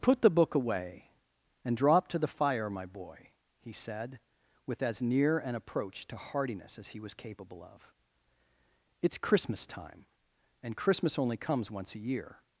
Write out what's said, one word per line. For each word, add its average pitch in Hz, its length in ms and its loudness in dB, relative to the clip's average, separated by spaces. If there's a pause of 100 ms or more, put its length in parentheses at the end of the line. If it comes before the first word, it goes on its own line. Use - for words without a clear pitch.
"Put - 200 6
the 220 80 10
book 165 260 4
away, 95 560 -2 (520)
and 120 140 0
drop 151 320 6
to 170 100 -2
the 151 80 2
fire, 127 420 0
my 95 160 -6
boy," 92 440 -16 (300)
he 117 120 -14
said, 113 480 -8 (460)
with 127 160 -4
as 120 200 0
near 139 360 4
an 127 180 -4
approach 110 520 -6
to 113 100 -12
heartiness 123 640 -6
as 104 100 -12
he 110 100 -12
was 107 140 -10
capable 90 500 -14
of. 95 300 -20 (1080)
"It's 175 160 0
Christmas - 480 0
time, - 420 -16 (560)
and 117 120 -6
Christmas 185 440 2
only 120 180 0
comes 127 320 -2
once 98 260 -8
a 110 40 -10
year." 110 420 -6 (180)